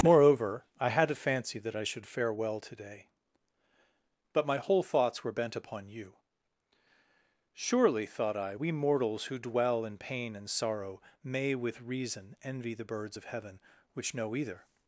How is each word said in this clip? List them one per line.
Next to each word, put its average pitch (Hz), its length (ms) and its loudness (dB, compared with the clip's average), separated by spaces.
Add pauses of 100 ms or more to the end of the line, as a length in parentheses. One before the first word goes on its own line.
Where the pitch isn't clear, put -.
Moreover, 143 600 8 (140)
I 123 100 2
had 151 220 2
a 143 40 -2
fancy 131 440 -2
that 107 160 -6
I 107 80 -4
should 104 240 -8
fare 117 260 -2
well 110 260 -2
today. 104 520 -14 (1200)
But 147 140 0
my 139 120 0
whole 185 240 2
thoughts 123 420 0
were 113 80 -4
bent 117 240 -4
upon 101 320 -10
you. 101 260 -14 (1400)
"Surely," 160 540 2
thought 107 300 -2
I, 98 180 -4
"we 143 200 -4
mortals 143 540 0
who 131 120 -8
dwell 120 480 0
in 104 100 -10
pain 120 400 -8
and 101 140 -12
sorrow 104 500 -4 (240)
may 135 300 -2
with 120 260 -4
reason 120 600 -8
envy 127 320 -8
the 110 100 -10
birds 107 340 -8
of 104 100 -14
heaven 104 340 -10 (340)
which - 220 -8
know 113 200 -4
either!" 117 300 -6 (220)